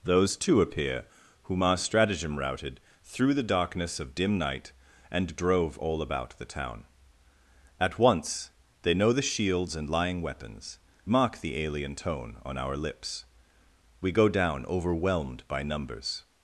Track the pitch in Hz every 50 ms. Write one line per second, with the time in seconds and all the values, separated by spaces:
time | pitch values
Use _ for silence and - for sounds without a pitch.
0 | - 90 90 90 98 98 - - - 196 165 107 85 - - 76 71 67 65 62
1 | - - - - - - _ _ _ - 95 92 92 90 92 90 - - - 110
2 | 110 104 98 73 85 78 73 69 67 67 65 - - 67 64 - _ _ _ _
3 | _ - - - 127 139 143 143 120 98 101 90 87 85 - 92 85 82 - -
4 | 80 65 69 - 90 101 104 92 76 69 67 65 - - - _ _ - - -
5 | - - - 90 92 82 78 - 87 90 92 90 85 78 71 - - 80 80 78
6 | 78 64 76 65 62 - - - - - - 76 69 62 57 55 - _ _ _
7 | - - _ _ _ _ _ _ _ _ _ - _ - _ - 92 92 - -
8 | 113 127 107 80 - - - - - - _ _ _ _ _ _ - 87 85 90
9 | 104 113 120 139 139 - - - 107 95 92 90 90 85 80 80 76 71 80 82
10 | 87 90 90 87 82 73 67 - - 57 53 53 - - - _ _ _ _ _
11 | _ 95 113 131 131 113 - - - 80 62 73 78 78 73 73 71 69 71 -
12 | - 90 78 67 60 57 57 60 - 67 67 65 65 67 67 71 76 76 - -
13 | - - - - - _ _ - _ _ _ _ _ _ _ _ _ _ _ _
14 | 90 95 82 107 110 104 95 98 90 82 73 67 58 - 87 92 85 87 85 82
15 | 82 95 92 85 71 65 64 - - _ 71 69 71 73 76 73 69 60 58 55
16 | - - - - - _ _ _